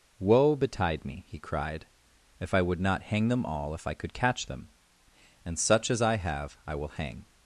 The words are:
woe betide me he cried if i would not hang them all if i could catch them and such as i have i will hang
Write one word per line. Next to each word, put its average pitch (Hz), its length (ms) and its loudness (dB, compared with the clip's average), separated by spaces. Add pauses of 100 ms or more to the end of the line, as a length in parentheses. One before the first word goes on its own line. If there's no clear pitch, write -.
(180)
woe 127 380 6
betide 101 500 0
me 69 220 -10
he - 100 -14
cried 78 480 -6 (540)
if - 160 -2
i 95 80 6
would 87 160 0
not 95 240 0
hang 107 240 0
them 123 180 0
all 76 300 -4
if - 100 -12
i 76 80 -4
could - 200 -8
catch - 340 0
them - 240 -12 (760)
and 85 140 -4
such - 320 2
as 113 100 0
i 113 140 4
have 76 500 -4
i 76 80 -6
will 73 140 -4
hang 67 400 -8 (180)